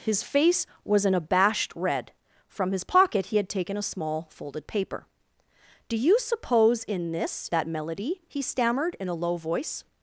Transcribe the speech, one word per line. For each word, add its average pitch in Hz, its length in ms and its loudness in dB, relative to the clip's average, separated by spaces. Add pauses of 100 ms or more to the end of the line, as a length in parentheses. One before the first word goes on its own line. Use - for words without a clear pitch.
His 214 220 0
face 320 420 2 (180)
was 202 220 2
an 190 80 4
abashed 185 640 2
red. 151 360 -2 (360)
From 185 240 -2
his 190 120 -2
pocket 359 440 2
he 214 100 0
had 202 140 2
taken 196 260 -4
a 208 160 -6
small 156 380 -4
folded 151 360 -10
paper. - 420 -4 (840)
"Do 226 80 -2
you 320 220 4
suppose 233 640 2
in 175 280 -4
this 175 400 -4
that 165 160 0
melody?" 165 600 -4
he 285 140 -8
stammered 247 580 -2
in 185 80 -4
a 180 80 -2
low 170 220 -2
voice. 165 480 -4 (180)